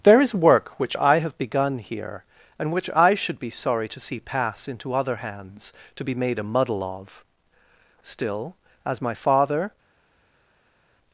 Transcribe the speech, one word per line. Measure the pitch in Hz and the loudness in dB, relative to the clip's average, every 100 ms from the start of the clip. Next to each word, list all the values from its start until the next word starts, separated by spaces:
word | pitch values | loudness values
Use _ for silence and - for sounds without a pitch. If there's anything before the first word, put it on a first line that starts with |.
There | 202 233 | 8 8
is | 269 | 6
work | 190 160 120 - - | 4 6 6 2 -6
which | 127 - | -4 2
I | 143 160 | 4 4
have | 160 - | 0 -6
begun | 120 139 139 127 | -4 -2 -2 -4
here, | 104 107 98 101 _ _ _ - | -8 -10 -8 -12 _ _ _ -8
and | 156 | -4
which | 175 - 156 | -4 -2 4
I | 180 | 4
should | 202 - 139 | 4 -4 -6
be | 120 | -8
sorry | - 135 117 110 | -4 -2 -2 -4
to | - | -8
see | - 120 | -8 -10
pass | - 135 117 107 - | -6 -4 -4 -4 -10
into | 117 135 | -10 -4
other | 127 131 110 | -2 -2 -4
hands | 110 101 95 104 - - - - | -8 -10 -16 -16 -18 -20 -20 -10
to | |
be | 131 | -6
made | 127 127 113 | -2 -2 -2
a | |
muddle | 104 123 127 104 | -2 0 0 -2
of. | 92 95 98 - _ _ _ _ _ _ _ _ | -4 -8 -14 -20 _ _ _ _ _ _ _ _
Still, | - - 117 101 139 - _ _ - | -16 -6 -4 -4 -8 -12 _ _ -6
as | 127 | -4
my | 123 | -4
father | 113 147 135 139 151 196 _ _ _ _ _ _ _ _ _ _ _ _ _ _ | -2 2 4 4 0 -4 _ _ _ _ _ _ _ _ _ _ _ _ _ _